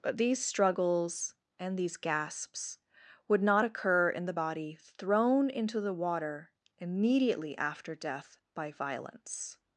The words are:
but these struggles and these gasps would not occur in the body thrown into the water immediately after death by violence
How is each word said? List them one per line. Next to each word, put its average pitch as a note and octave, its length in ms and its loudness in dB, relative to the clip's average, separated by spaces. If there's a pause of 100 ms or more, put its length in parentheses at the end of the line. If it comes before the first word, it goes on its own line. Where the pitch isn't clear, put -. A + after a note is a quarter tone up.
but - 160 -4
these B3 260 2
struggles F3 920 2 (240)
and F#3 180 -4
these F3+ 200 -2
gasps - 800 -6 (480)
would G3+ 160 4
not G#3 220 6
occur F3+ 460 2
in F3+ 160 -4
the F3+ 80 -4
body D#3+ 480 -4
thrown A#3+ 680 2
into A3 320 -2
the G3+ 120 -2
water E3 580 -4 (260)
immediately G3+ 800 0
after D3 380 -4
death C#3+ 420 -8 (160)
by D3+ 180 -6
violence - 840 -8 (180)